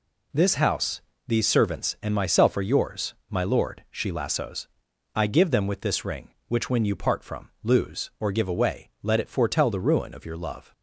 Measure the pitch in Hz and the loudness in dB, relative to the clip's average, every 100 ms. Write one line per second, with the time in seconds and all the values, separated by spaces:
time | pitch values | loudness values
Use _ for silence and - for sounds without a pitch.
0 | _ _ _ 139 185 135 135 80 - - | _ _ _ 2 2 4 0 0 -4 -6
1 | _ _ - 113 110 143 101 76 - - | _ _ -2 0 4 4 4 0 -6 -4
2 | 107 104 95 - 139 - 98 131 87 98 | -2 0 2 4 4 2 0 2 0 -4
3 | - _ _ 95 92 120 71 - - - | -10 _ _ -4 0 0 0 -6 -16 -6
4 | 101 82 73 - 62 - - _ _ _ | -4 -4 -4 -6 -6 -10 -14 _ _ _
5 | _ - 107 131 180 120 98 101 104 - | _ -2 2 4 4 2 0 -2 -4 -4
6 | 101 69 - _ _ 117 - 123 104 98 | -4 -8 -10 _ _ -2 0 0 2 0
7 | - 98 - 64 - _ 110 123 87 78 | 0 -2 -4 -12 -12 _ 2 2 2 -8
8 | - _ 107 98 92 90 113 69 - _ | -12 _ -2 0 0 0 0 -2 -18 _
9 | 107 110 - - 113 - 135 98 107 151 | 0 0 0 0 0 2 0 0 0 0
10 | 57 69 82 82 82 - - _ | -2 -10 -10 -6 -6 -8 -16 _